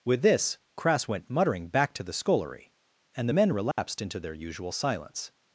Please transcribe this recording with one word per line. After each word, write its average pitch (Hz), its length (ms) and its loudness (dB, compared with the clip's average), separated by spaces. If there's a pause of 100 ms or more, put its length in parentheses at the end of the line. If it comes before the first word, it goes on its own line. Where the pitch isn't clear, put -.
With 123 200 2
this, 196 340 4 (180)
Crass 160 320 2
went 95 220 -4
muttering 120 380 0
back 135 260 0
to - 100 -10
the 87 100 -8
scullery, 87 600 -2 (400)
and 120 160 -2
the 127 80 0
men 202 160 4
relapsed 110 540 -2
into 95 180 -6
their 80 140 -8
usual 82 380 -8
silence. - 600 -4 (220)